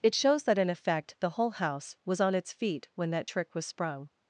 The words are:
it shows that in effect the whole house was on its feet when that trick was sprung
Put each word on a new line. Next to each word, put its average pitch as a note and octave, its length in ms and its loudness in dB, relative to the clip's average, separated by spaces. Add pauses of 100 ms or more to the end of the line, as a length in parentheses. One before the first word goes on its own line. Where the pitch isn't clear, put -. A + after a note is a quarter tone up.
it A3 120 4
shows C#4+ 300 2
that G#3 140 4
in F#3 120 4
effect E3 500 -2
the F3 160 -2
whole A#3 160 0
house D3 460 -4 (100)
was F#3 140 -2
on F#3+ 160 4
its F3+ 160 -4
feet F3+ 420 -4
when E3+ 160 -2
that E3 160 -2
trick - 300 -6
was E3 120 -6
sprung D3 440 -6 (200)